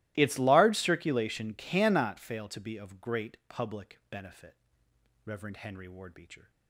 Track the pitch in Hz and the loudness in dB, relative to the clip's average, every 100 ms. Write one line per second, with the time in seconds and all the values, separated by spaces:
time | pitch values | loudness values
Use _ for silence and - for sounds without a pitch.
0 | _ - 147 - 131 147 214 208 - 170 | _ 2 2 4 6 8 8 4 0 0
1 | 160 123 110 - 110 104 - 180 220 180 | 0 0 0 -4 -8 -10 -2 2 4 4
2 | 113 90 - 113 104 110 104 110 101 95 | 0 -4 -10 -10 -8 -10 -10 -10 -12 -12
3 | 120 117 107 - _ - 113 104 95 - | -4 -4 -4 -14 _ -6 -4 -6 -12 -20
4 | _ 101 92 - 82 _ _ _ _ _ | _ -12 -12 -16 -20 _ _ _ _ _
5 | _ _ - 104 104 98 110 95 92 92 | _ _ -12 -10 -10 -10 -12 -12 -14 -14
6 | 92 85 85 - _ _ | -16 -18 -20 -20 _ _